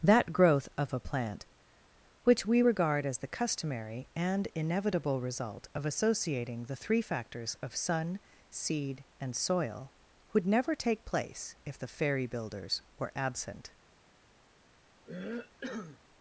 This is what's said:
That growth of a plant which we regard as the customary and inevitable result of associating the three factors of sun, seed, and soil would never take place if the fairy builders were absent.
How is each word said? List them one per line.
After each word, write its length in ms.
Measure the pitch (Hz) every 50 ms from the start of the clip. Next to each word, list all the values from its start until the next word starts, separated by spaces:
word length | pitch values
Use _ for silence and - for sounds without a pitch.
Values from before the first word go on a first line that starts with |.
| -
That 300 | 170 214 247 - - 160
growth 340 | - 185 170 147 139 - - - -
of 140 | 147 - -
a 60 | 123
plant 460 | - - - 135 120 110 101 - - - _ _ _ _ _ _ _ _ _ _ _ - _ _ _
which 200 | 240 240 - -
we 200 | 196 233 240
regard 440 | 240 247 214 - 175 156 147 147 139
as 120 | 139 127
the 100 | - -
customary 800 | - - - 233 233 - - - 156 135 113 110 110 113 123 139 - _
and 320 | 160 175 185 190 196 196 - _
inevitable 640 | 160 156 160 170 196 190 208 180 170 139 147 135 131
result 480 | 123 127 123 - 127 110 101 - - - _
of 100 | 147 143
associating 800 | 151 - - 214 220 226 - - 170 143 123 120 123 120 117 120
the 100 | 120 135
three 260 | - - - 220 233
factors 560 | 220 - 175 127 113 - - 123 117 110 - -
of 140 | - 127 -
sun, 440 | - - - 170 160 160 170 180 202 _ - - - _ _
seed, 540 | - - - - 160 151 143 139 135 131 135 - _ _
and 160 | 139 127 120
soil 560 | - - - 180 180 156 113 104 104 131 - _ - - _ - _ _ _ -
would 120 | 214 170
never 300 | 190 208 240 254 - 311
take 300 | - - 240 220 - _
place 500 | - - 151 - - - - - - - - _
if 120 | 147 135
the 100 | - 131
fairy 380 | 123 - - 160 147 139 131 127
builders 560 | 117 - 120 113 104 104 101 92 92 - - - - - -
were 120 | 131 - -
absent. 560 | 139 135 131 123 - - - 104 - - - - _ _ _ _ _ _ _ _ _ _ _ _ _ _ _ _ _ _ _ _ _ _ _ _ _ _ - 170 180 190 208 233 240 - - _ _ - 254 247 226 185 160 135 - _ _ - _